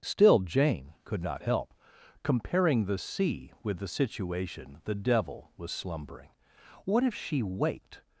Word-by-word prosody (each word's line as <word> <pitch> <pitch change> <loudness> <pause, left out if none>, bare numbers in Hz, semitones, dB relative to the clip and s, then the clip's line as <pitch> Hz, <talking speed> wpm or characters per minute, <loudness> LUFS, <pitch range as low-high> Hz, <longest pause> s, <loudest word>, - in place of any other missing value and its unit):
Still 210 - +8
Jane 95 - +1
could 105 -5 -4
not 80 -5 -5
help - - -1 0.5
comparing 145 - +2
the 100 0 -1
sea 185 - -2
with 100 -5 -3
the 100 - -5
situation 90 - -4
the 105 - -2
devil 100 - 0
was 85 0 -8
slumbering. 80 -6 -7 0.6
What 225 +6 +3
if 250 -5 +2
she 145 -5 -2
waked? 95 -1 -3
100 Hz, 140 wpm, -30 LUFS, 90-140 Hz, 0.6 s, Still